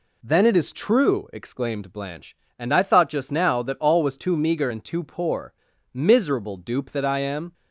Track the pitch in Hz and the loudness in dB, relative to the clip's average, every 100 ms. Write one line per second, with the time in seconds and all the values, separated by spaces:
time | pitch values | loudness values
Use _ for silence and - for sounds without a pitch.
0 | _ _ 113 160 226 190 - - - 240 | _ _ 0 4 4 4 0 -8 0 2
1 | 269 120 - - - - 120 107 98 104 | 4 0 -4 -14 -14 -4 -4 -4 -8 -10
2 | 95 82 - _ _ _ 120 151 196 196 | -10 -10 -16 _ _ _ 0 0 4 4
3 | 160 147 - 147 180 123 120 135 151 170 | 4 -2 -4 0 0 0 -2 -2 2 2
4 | 147 - 185 165 160 165 135 113 - 170 | 2 -2 -2 0 0 0 -2 -4 -6 -8
5 | 165 - 175 107 65 _ _ _ _ 123 | -8 -6 -4 -4 -8 _ _ _ _ -2
6 | 165 247 165 131 104 95 90 127 135 143 | 4 4 4 -4 -4 -10 -4 -4 -4 -4
7 | 135 139 139 147 175 _ _ | -2 -2 -4 -6 -8 _ _